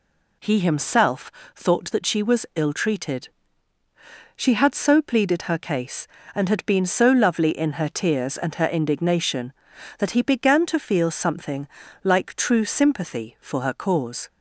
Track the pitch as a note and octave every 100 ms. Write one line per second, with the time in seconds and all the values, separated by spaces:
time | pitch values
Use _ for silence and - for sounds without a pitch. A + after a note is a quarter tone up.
0 | _ _ _ _ - G#3+ F3 D3+ - A#3
1 | E3 C3 - - - - - F3 - -
2 | - G#3+ G#3 A#3+ - - D3+ D3 A3 G3+
3 | - C3 - _ _ _ _ _ _ _
4 | - - - - - G#3+ C#4 - - D4+
5 | - A#3 G3 F3 - E3 - C#3 A#2+ -
6 | - - - - F#3 G#3+ - F#3+ F3+ -
7 | A#3+ C4 G3+ E3+ D#3+ - D#3 C#3 D3+ -
8 | F3+ C#3 B2+ - D#3+ - E3 E3 D3+ C#3+
9 | E3+ F3 - C#3 B2 _ _ - - -
10 | G3 A#3+ A#3+ C4 C4 D4 E4+ D#4 - F#3
11 | E3 - F3 D#3 - C#3 C#3+ - - -
12 | F#3+ F#3 - - - A#3 G#3+ - C#4+ C4+
13 | E3+ A#2+ A2+ _ - C3+ C3 A#2+ G3 F3
14 | A#2+ A#2+ - _